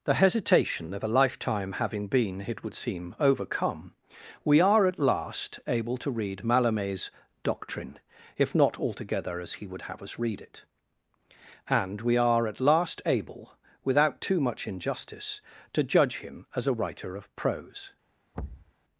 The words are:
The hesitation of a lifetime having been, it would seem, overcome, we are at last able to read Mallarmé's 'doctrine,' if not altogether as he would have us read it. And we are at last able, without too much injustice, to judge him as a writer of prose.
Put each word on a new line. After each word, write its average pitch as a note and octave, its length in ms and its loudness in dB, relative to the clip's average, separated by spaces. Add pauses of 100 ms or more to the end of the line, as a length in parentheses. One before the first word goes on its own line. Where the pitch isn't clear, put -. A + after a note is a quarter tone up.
The C#3+ 120 2
hesitation D3+ 800 4
of G2 80 -4
a A2 100 -2
lifetime A#2 600 2
having G#2 340 -2
been, G2+ 340 0
it G#2+ 220 -6
would G#2+ 100 -6
seem, F2+ 460 -6
overcome, B2 760 0 (500)
we D3 160 6
are G3+ 280 6
at F3+ 120 0
last G#2 720 -2
able A#2+ 300 0
to C#3+ 120 -4
read G2+ 320 -2
Mallarmé's A2 720 0 (320)
'doctrine,' - 560 -4 (380)
if C#3 180 0
not D3 240 4
altogether G2+ 600 -2
as - 180 -8
he G2 80 -8
would F#2 240 -10
have - 100 -10
us - 160 -12
read A#2 220 -2
it. - 240 -18 (1040)
And G#2 320 0
we A#2+ 160 2
are A#2 320 4
at G#2+ 140 -6
last D#3+ 440 2
able, A#2 520 -2 (260)
without C#3 380 2
too F#3+ 180 0
much B2+ 280 0
injustice, - 760 -6 (320)
to D3 100 2
judge C#3 360 4
him D2 360 -12
as A#2+ 100 -2
a C3 80 2
writer F#2 440 -4
of - 180 -16
prose. F2+ 560 -6 (1080)